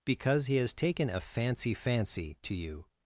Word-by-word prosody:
"Because 135 +2 +2
he 135 - +2
has 125 -2 +2
taken 160 -3 +1
a 95 - -2
fancy 120 0 -1
fancy 95 - -1
to 100 - -2
you?" 80 -2 -8
120 Hz, 175 wpm, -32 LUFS, 95-135 Hz, -, Because